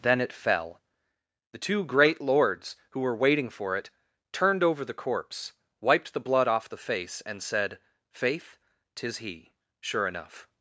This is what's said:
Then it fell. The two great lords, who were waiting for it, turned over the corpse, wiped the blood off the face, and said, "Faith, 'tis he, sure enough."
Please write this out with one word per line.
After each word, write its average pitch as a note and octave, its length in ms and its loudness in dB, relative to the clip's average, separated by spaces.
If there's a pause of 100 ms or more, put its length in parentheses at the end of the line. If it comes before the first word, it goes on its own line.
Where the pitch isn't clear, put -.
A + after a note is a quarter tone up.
Then B2 200 4
it - 120 -4
fell. E2+ 480 -2 (680)
The - 80 -16
two G3+ 260 -2
great C#3+ 360 4
lords, C3 560 0 (140)
who C3+ 100 -6
were B2+ 140 0
waiting C3+ 340 2
for G2 280 -4
it, - 140 -8 (420)
turned F#3+ 300 2
over D3+ 220 2
the A#2 80 -8
corpse, - 600 -6 (280)
wiped C3+ 320 2
the C3 80 -4
blood B2+ 260 2
off A2+ 220 0
the G#2 80 -10
face, F#2 460 -4
and G2+ 200 -10
said, G2+ 360 -2 (340)
"Faith, - 460 -4 (360)
'tis A#2 240 -8
he, F#2 340 -12 (280)
sure G#2+ 260 -2
enough." F2 400 -10 (140)